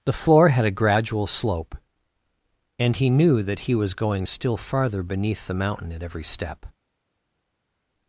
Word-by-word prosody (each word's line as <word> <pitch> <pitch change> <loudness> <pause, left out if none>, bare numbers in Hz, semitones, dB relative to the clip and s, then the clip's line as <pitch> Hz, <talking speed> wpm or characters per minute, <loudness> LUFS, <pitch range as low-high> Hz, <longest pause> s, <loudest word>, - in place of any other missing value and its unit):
The 135 - 0
floor 160 +2 +6
had 125 -4 +2
a 105 - +1
gradual 105 +1 0
slope 95 -7 -2 1.0
and 120 -1 +1
he 130 0 +1
knew 135 -4 +4
that 100 0 -5
he 125 - -2
was 105 -4 -1
going 100 -2 -3
still 120 +5 -1
farther 105 0 -3
beneath 100 +3 -5
the - - -4
mountain 95 -2 -5
at 85 +1 -12
every 85 -2 -10
step. - - -3
105 Hz, 155 wpm, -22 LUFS, 95-125 Hz, 1.0 s, floor